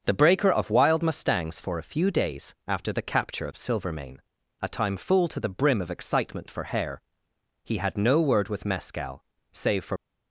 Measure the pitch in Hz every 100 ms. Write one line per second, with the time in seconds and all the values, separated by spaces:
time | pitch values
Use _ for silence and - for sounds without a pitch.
0 | - 95 151 185 202 - - 110 147 160
1 | 165 - - 104 80 - - 85 - 151
2 | 190 170 87 69 - - - 95 - 98
3 | - 131 - - 73 - - 113 90 80
4 | 67 65 _ _ _ _ 98 - 104 98
5 | - 190 175 - 104 90 143 117 87 87
6 | - 139 - 92 - - 82 117 78 69
7 | _ _ _ _ _ _ - 107 95 101
8 | 110 151 156 113 98 104 104 92 - -
9 | 69 69 _ _ _ - 117 101 - 95
10 | _ _ _